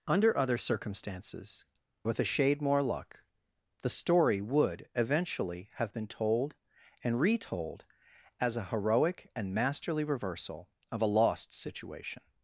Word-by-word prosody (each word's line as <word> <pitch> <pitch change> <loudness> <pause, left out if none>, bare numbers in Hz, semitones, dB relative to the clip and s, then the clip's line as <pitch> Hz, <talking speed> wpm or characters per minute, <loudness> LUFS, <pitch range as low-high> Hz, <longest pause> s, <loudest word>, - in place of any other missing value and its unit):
Under 220 +4 +5
other 130 -3 +2
circumstances, 100 -4 -3 0.4
with - - -2
a - - +4
shade 140 +1 +3
more 140 0 +3
luck, 140 - -4 0.6
the - - 0
story 170 - +4
would 135 +9 +1
eventually 120 - 0
have 115 -3 -3
been 110 -2 -6
told 115 +6 0 0.5
and 120 0 +1
retold 170 - 0 0.6
as 120 -1 +1
a 115 - -3
heroic 110 - +1
and 100 -4 -4
masterly 145 +7 0
reversal 105 - -3 0.2
of 115 - -4
a - - +5
lost 110 +2 +3
situation. - - -4
120 Hz, 130 wpm, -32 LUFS, 105-145 Hz, 0.6 s, Under